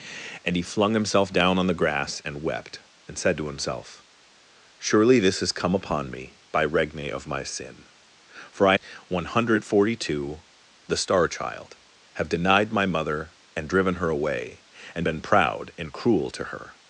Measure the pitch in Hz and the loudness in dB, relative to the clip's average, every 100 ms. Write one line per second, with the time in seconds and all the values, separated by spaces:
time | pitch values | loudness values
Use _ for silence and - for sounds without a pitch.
0 | - - - - - 87 85 - 101 113 | -14 -14 -14 -6 -2 -2 -2 0 2 2
1 | 104 98 98 92 90 92 92 82 82 71 | 2 2 2 2 4 4 2 2 0 0
2 | 71 - 76 71 78 58 - - - _ | -6 -8 -10 -6 -4 -6 -10 -20 -20 _
3 | - 82 98 78 76 71 - 62 - - | -16 -2 0 0 -6 -6 -6 -6 -12 -20
4 | _ _ _ _ _ _ _ _ - 107 | _ _ _ _ _ _ _ _ 2 4
5 | 113 127 95 - 90 - 87 92 - 76 | 8 6 6 2 -4 -2 0 0 0 -4
6 | 67 62 65 - _ 82 78 82 78 78 | -4 -10 -14 -20 _ -2 2 2 0 -4
7 | 71 65 76 69 65 - 67 - - _ | -8 -8 -8 -8 -8 -12 -14 -18 -20 _
8 | _ _ _ - - - 98 95 - - | _ _ _ -20 -20 4 4 4 0 -20
9 | - 90 80 117 117 107 - 104 104 113 | -4 -4 0 0 2 2 4 2 2 0
10 | - 73 71 76 _ _ _ _ - 82 | -4 -4 -4 -10 _ _ _ _ -4 -4
11 | - 95 80 - 62 50 - - _ _ | 2 2 2 0 -8 -8 -16 -20 _ _
12 | _ - 82 85 90 98 107 107 98 80 | _ -6 -2 0 4 4 4 0 0 0
13 | 78 76 80 _ _ - 76 90 92 87 | -2 -4 -8 _ _ -10 0 2 2 0
14 | 85 76 76 64 58 - _ - - 85 | -2 0 -2 -4 -8 -14 _ -20 -12 -4
15 | 85 78 - 104 71 52 73 - 80 - | -4 -4 2 4 4 -2 -10 -12 -12 -2
16 | 123 98 62 - - - - - | 2 2 0 -6 -10 -10 -14 -20